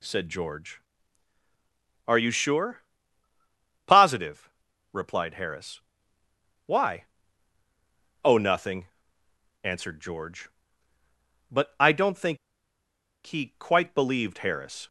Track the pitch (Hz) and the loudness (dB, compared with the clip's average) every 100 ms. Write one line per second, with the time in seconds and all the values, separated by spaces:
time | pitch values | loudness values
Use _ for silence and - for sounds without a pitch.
0 | - 104 85 90 82 76 - - _ _ | -4 -6 -6 -8 -8 -8 -16 -20 _ _
1 | _ _ _ _ _ _ _ _ _ _ | _ _ _ _ _ _ _ _ _ _
2 | - 117 117 113 - 147 220 240 _ _ | 0 2 2 0 0 -2 -2 -10 _ _
3 | _ _ _ _ _ _ _ _ - 190 | _ _ _ _ _ _ _ _ 6 8
4 | 190 123 78 73 _ _ _ _ _ 98 | 8 2 -8 -12 _ _ _ _ _ -8
5 | 87 98 85 - 87 73 - - _ _ | -4 -4 -4 -6 -8 -8 -14 -20 _ _
6 | _ _ _ _ _ _ - 208 214 87 | _ _ _ _ _ _ -4 -2 -2 -6
7 | _ _ _ _ _ _ _ _ _ _ | _ _ _ _ _ _ _ _ _ _
8 | _ _ 151 117 101 90 101 92 87 _ | _ _ 2 4 4 0 -2 -10 -12 _
9 | _ _ _ _ _ _ 95 90 - 78 | _ _ _ _ _ _ -8 -6 -8 -12
10 | 90 82 82 87 - _ _ _ _ _ | -12 -10 -12 -14 -20 _ _ _ _ _
11 | _ _ _ _ _ 127 147 _ 147 151 | _ _ _ _ _ -2 -2 _ 4 4
12 | 196 185 175 147 _ _ _ _ _ _ | 0 0 -4 -4 _ _ _ _ _ _
13 | _ _ - 160 127 _ - 170 175 - | _ _ -8 -8 -8 _ 2 2 4 0
14 | 131 131 107 - 98 76 69 - - | 0 0 -2 -4 -4 -4 -8 -16 -16